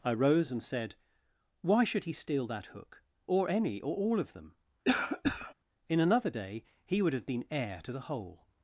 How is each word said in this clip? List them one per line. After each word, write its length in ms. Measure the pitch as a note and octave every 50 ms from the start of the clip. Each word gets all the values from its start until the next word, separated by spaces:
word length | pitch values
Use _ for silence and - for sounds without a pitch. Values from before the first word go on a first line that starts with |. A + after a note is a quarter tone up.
| -
'I 120 | C3 A#2
rose 360 | A2 C3+ C#3+ D3+ E3+ E3 -
and 120 | C3 A#2 -
said: 320 | - - B2 A2+ G#2 - _ _ _ _ _ _ _ _ _ _ _ _ _
'"Why 220 | - E3 G3+ A#3 A#3+
should 220 | - - G3+ -
he 80 | E3 D#3+
steal 340 | - - - D3 C#3 B2
that 200 | A2 A#2 G#2 -
hook, 360 | - - G2+ - _ - - _ _ _ _ _
or 220 | - F3+ F#3+ F#3+ -
any 320 | F3 A3 A3 D3 G2 -
or 140 | - C#3 E3+
all 240 | G3 G3 A3 A#3 G#3
of 140 | C#3+ - -
them? 220 | E2+ D#2+ D#2+ _ _ _ _ _ _ _ C4 B3+ - - - - - - C#4+ - - - - - _ _ _ _ _ _
In 120 | - E3 E3
another 320 | E3 F3 G#3 B3 - F3+
day 340 | - A2+ G2 F#2+ G2+ A2+ - _ _ _ _
he 160 | - F3+ G#3
would 120 | G3 E3 C3+
have 120 | B2 G#2
been 200 | - B2+ A#2+ - _
heir 300 | D#3 C#3+ B2 G#2+ A2+ -
to 100 | - -
the 160 | B2 C3 -
whole!" 400 | - D3+ A#2+ G2 F2 E2 _ _ _ _ _